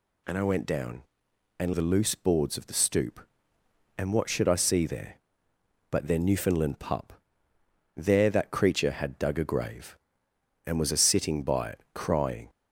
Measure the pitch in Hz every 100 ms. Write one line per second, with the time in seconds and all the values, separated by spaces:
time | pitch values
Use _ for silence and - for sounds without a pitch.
0 | _ _ - 92 98 92 - 76 62 62
1 | - _ _ _ _ - 90 87 82 95
2 | 104 - 95 82 71 - - - - 87
3 | 62 - - _ _ _ _ _ _ -
4 | 95 107 - - 101 90 - 92 80 -
5 | - - _ _ _ _ _ _ _ -
6 | 73 82 90 98 98 85 76 67 - 60
7 | - - _ _ _ _ _ _ _ -
8 | 80 101 104 101 - - 98 80 73 67
9 | 71 65 76 76 76 69 57 58 - -
10 | _ _ _ _ _ _ - 82 73 73
11 | - 98 - 76 69 65 57 - _ -
12 | - 80 67 57 57 _ _